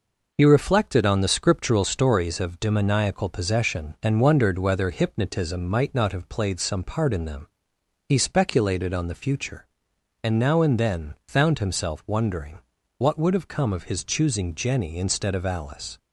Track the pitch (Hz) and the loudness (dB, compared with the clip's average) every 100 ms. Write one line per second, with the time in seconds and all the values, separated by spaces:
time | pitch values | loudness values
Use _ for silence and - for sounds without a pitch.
0 | _ _ _ - 147 143 - 196 214 123 | _ _ _ 4 8 8 6 2 4 2
1 | 104 98 95 - - 123 - 110 95 - | 4 2 2 2 2 2 2 0 0 0
2 | 131 107 85 - 87 87 107 104 101 104 | 2 2 0 -4 -6 -4 0 2 2 2
3 | 104 - 98 - 87 113 117 - 78 - | 0 -2 -6 -6 -2 0 0 -4 -10 -4
4 | 110 110 135 156 107 90 95 95 95 - | 0 2 4 4 2 2 0 0 -2 -2
5 | 175 - 95 - 82 87 90 107 139 127 | -4 -2 -4 -2 -4 -4 -4 -2 -2 -2
6 | 104 92 - - 101 92 - 98 - - | -2 -4 -8 -4 -2 -2 -4 -4 -6 -2
7 | 156 95 80 76 76 _ _ _ _ _ | -2 -2 -4 -10 -16 _ _ _ _ _
8 | _ 135 - 185 185 131 101 92 92 90 | _ 0 2 0 2 2 2 0 -2 -2
9 | 87 85 135 139 - - _ _ _ _ | -4 -4 -4 -4 -6 -14 _ _ _ _
10 | _ _ 113 110 127 165 160 113 113 87 | _ _ 0 2 2 4 4 2 0 -2
11 | 78 - _ 139 156 151 98 - 85 - | -6 -14 _ 2 2 2 -2 -2 -4 -6
12 | - 107 113 87 73 80 _ _ _ _ | -4 0 0 -2 -8 -16 _ _ _ _
13 | 131 151 165 190 - - 127 90 - 95 | -2 2 0 0 -4 -2 -2 -2 -4 -6
14 | - - 156 104 90 80 120 135 80 82 | -4 -2 0 0 -4 -4 -2 -2 -2 -4
15 | 95 - 104 92 92 90 73 - - - | -4 -2 -2 -2 -4 -6 -8 -14 -16 -16
16 | _ | _